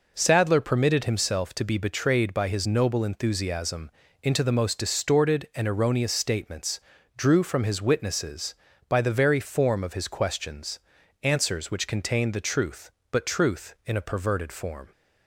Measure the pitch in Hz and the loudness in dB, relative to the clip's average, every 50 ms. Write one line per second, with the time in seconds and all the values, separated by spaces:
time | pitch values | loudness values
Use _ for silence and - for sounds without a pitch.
0 | _ _ _ - - - 160 175 185 160 160 147 127 - 139 123 131 151 156 143 | _ _ _ -2 2 4 6 6 6 6 4 2 4 2 2 2 4 4 2 2
1 | - 123 113 104 - - 104 92 90 - - - 113 104 110 101 98 104 - - | 2 0 0 0 0 -2 0 -2 -2 -4 -4 -6 -2 -2 0 0 -2 -2 -4 0
2 | - 139 131 123 113 101 92 107 101 98 104 101 92 104 104 120 123 123 120 120 | 0 2 2 2 2 0 0 -2 -2 -2 -2 -2 0 0 2 2 2 2 2 0
3 | 110 104 101 _ - 113 107 92 98 90 85 85 85 - 87 82 80 76 _ _ | -2 -2 -2 _ 0 0 0 0 -2 -2 -4 -4 -4 -6 -8 -8 -12 -14 _ _
4 | _ _ _ _ - 135 131 - 135 127 120 120 117 107 - - 110 - - - | _ _ _ _ -2 0 0 2 2 2 2 2 2 0 0 -4 -4 -4 -4 -4
5 | - - 143 147 151 156 156 147 - _ _ 131 110 107 101 101 113 120 123 123 | 2 4 4 4 6 4 2 -2 -2 _ _ -4 -2 -2 2 2 2 2 2 0
6 | 120 110 - - - - 113 104 - _ 82 78 - - - - _ _ - _ | 0 0 -2 -2 0 0 -2 -2 -2 _ -12 -8 -6 -8 -8 -8 _ _ -20 _
7 | _ _ _ - - 135 156 180 180 - - 135 113 107 104 92 101 110 151 - | _ _ _ 0 4 4 4 4 4 2 0 0 0 0 -2 0 2 2 2 2
8 | - 98 - - - 76 73 73 - - - _ _ _ _ _ _ _ 123 123 | 0 -4 -4 -4 -6 -8 -10 -8 -10 -10 -10 _ _ _ _ _ _ _ 0 2
9 | 120 123 113 120 135 143 147 135 - - - - 139 123 113 101 95 87 - 95 | 2 2 2 4 4 4 4 2 -2 -2 0 2 2 4 2 0 -2 -4 -4 -6
10 | 87 - - - 104 92 - - - 80 76 73 73 - - - _ _ _ _ | -8 -8 -2 -2 -2 -2 0 -6 -8 -10 -10 -10 -10 -12 -12 -12 _ _ _ _
11 | _ _ _ _ - 135 147 147 - - 95 80 78 - 104 95 - - - 107 | _ _ _ _ 0 0 0 2 0 -2 -2 -4 -4 -6 -4 -4 -4 -2 -4 -4
12 | - - 120 117 120 117 104 104 - - - 147 107 78 - - - - _ _ | -2 0 0 0 0 0 -2 -4 -4 -2 0 0 0 -2 -4 -14 -20 -20 _ _
13 | _ _ - 123 - - - - 175 131 90 - - - - _ _ - 113 104 | _ _ -4 -2 -2 -2 0 2 2 2 2 -2 -10 -20 -20 _ _ -4 -4 -4
14 | - - - 98 90 107 101 92 85 80 - - - 90 78 71 69 - _ _ | -2 -4 -6 -2 0 0 0 0 -2 -8 -8 -8 -8 -8 -8 -10 -14 -18 _ _
15 | _ _ _ _ _ | _ _ _ _ _